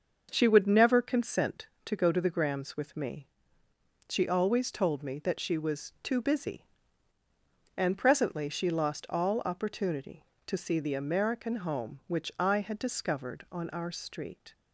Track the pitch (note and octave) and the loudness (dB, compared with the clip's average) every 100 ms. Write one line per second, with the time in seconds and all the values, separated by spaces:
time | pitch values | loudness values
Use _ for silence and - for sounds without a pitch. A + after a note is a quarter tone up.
0 | _ _ _ - A#3 G#3 G3 G#3 A#3 B3 | _ _ _ 2 6 6 8 6 8 6
1 | A#3+ A#3+ - - C3 - - _ - G#3+ | 2 -2 0 0 0 -2 -20 _ -8 0
2 | F3 E3+ F3 E3+ D3+ C#3 C3+ - C#3+ - | 2 2 0 0 0 -2 -6 -8 -8 -6
3 | C3+ C#3+ - _ _ _ _ _ _ _ | -6 -6 -16 _ _ _ _ _ _ _
4 | - - F#3 F3+ F#3 A#3+ B3 - F3+ C#3+ | -8 -2 0 2 2 2 -2 0 0 0
5 | C#3+ C#3+ - - - D#3+ D#3 D3+ - _ | -6 -4 -4 -4 -2 -2 -2 -4 -8 _
6 | - B3+ B3 D4 - - _ _ _ _ | -2 -2 2 0 -2 -10 _ _ _ _
7 | _ _ _ _ _ _ _ - F3+ F#3+ | _ _ _ _ _ _ _ -2 0 4
8 | B3+ C#4+ A#3+ D#3 D3 - F3+ E3 D3+ D3 | 4 6 2 -2 -4 -2 0 2 0 -2
9 | - E3+ F#3 A3+ - F3+ G#3+ - F#3+ D3 | -4 0 0 0 -2 -4 -6 -2 -2 -2
10 | - - _ _ - F3+ - E3 D3 C3+ | -6 -18 _ _ -6 -6 0 -2 0 -2
11 | C#3+ F3+ G#3+ A#3 A#3 A#3 F3 C#3 A#2 C#3 | 0 0 0 -2 -4 -4 -2 -2 -4 -10
12 | - E3+ - - F#3 G#3 G3+ G#3+ B3+ - | -2 -2 -2 -2 2 2 -2 -4 -4 -2
13 | - C#3+ B2+ C3+ - F3 E3 E3+ E3+ - | -2 -2 -4 -10 -10 -8 -6 -4 -6 -8
14 | - - A#2 - - _ _ | -10 -10 -10 -12 -20 _ _